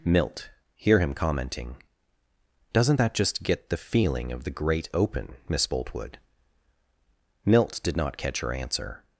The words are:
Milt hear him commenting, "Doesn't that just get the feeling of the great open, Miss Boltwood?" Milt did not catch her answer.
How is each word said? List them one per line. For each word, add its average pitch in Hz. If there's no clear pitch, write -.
Milt 85
hear 107
him 76
commenting, 65
"Doesn't 131
that 120
just -
get -
the 85
feeling 67
of 64
the -
great 80
open, 65
Miss 78
Boltwood?" -
Milt 110
did 78
not 76
catch -
her 60
answer. 65